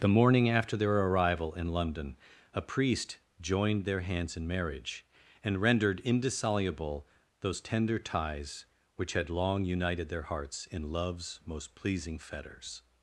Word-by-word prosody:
The 100 - +5
morning 120 +3 +8
after 115 0 +3
their 105 -1 +3
arrival 90 -4 +3
in 85 -1 -4
London, 80 -5 -3 0.4
a - - 0
priest 135 -5 0 0.2
joined 100 +3 +1
their 95 -1 0
hands 90 -2 -3
in 80 -2 -6
marriage, 85 -6 -4 0.4
and 100 -2 0
rendered 105 -5 +5
indissoluble 105 - 0 0.4
those - - -2
tender 110 0 +1
ties 75 -6 -4 0.3
which - - -3
had 85 -1 0
long 95 +3 +1
united 90 -2 -1
their 85 0 -4
hearts 80 -3 -6
in 75 0 -7
love's 85 0 -4
most 80 -1 -9
pleasing 85 -5 -3
fetters. - - -11
90 Hz, 145 wpm, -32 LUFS, 85-105 Hz, 0.4 s, morning